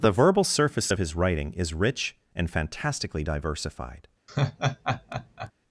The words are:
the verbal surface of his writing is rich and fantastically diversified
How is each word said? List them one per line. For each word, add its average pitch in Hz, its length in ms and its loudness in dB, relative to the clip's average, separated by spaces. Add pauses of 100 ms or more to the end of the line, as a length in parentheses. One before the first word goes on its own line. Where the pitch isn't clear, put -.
the 110 100 6
verbal 180 320 6
surface - 480 2
of 98 120 2
his 82 160 -2
writing 85 380 0
is 82 200 -4
rich 98 420 -2 (200)
and 85 160 -2
fantastically - 720 -4
diversified 73 880 -6 (1600)